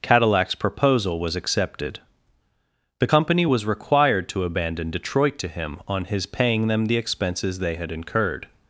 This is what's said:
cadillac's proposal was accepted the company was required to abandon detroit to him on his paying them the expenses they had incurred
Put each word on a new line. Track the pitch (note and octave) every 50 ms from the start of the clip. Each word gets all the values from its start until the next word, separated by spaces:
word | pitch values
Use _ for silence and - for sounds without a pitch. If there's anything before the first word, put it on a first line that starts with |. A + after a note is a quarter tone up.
cadillac's | - - A#2+ A#2+ A#2 A2 G#2 F#2 F#2 - -
proposal | _ - G2+ - - - C#3 C3+ A#2+ G2 F#2 E2 E2
was | E2+ E2+ E2
accepted | F2+ - - - G#2+ F#2+ E2+ - - D2 C#2+ - - _ _ _ _ _ _ _ _ _ _ _ _ _ _ _ _ _ _ _ _
the | B2+
company | - - D3+ C#3+ - E3+ F3 F3
was | D#3+ C3 A#2 G#2
required | A2 G#2 - - - D3 C#3+ D3 C#3 A2 F#2+ F2 -
to | - G2 F2+
abandon | F2 E2+ F2+ E2+ E2 E2 E2 E2 E2
detroit | E2 E2+ - - - C3+ C#3+ D3 C#3
to | - -
him | E2+ D#2+ E2+ D#2+ D2+ D2 - -
on | - G2 F#2+ F2+
his | - G#2 G2 F2+
paying | - - - B2 A#2+ A2+ A2 A2
them | A2 A2 A2 A2
the | G#2+ A#2
expenses | A#2 A#2 - - - G2+ F2+ F2 - - F#2+ F#2 F#2
they | F#2 E2+ E2
had | D#2 E2+ D#2+
incurred | D#2+ E2 E2 - - A2+ G#2+ F2+ C#2+ B1+ - - _ _ _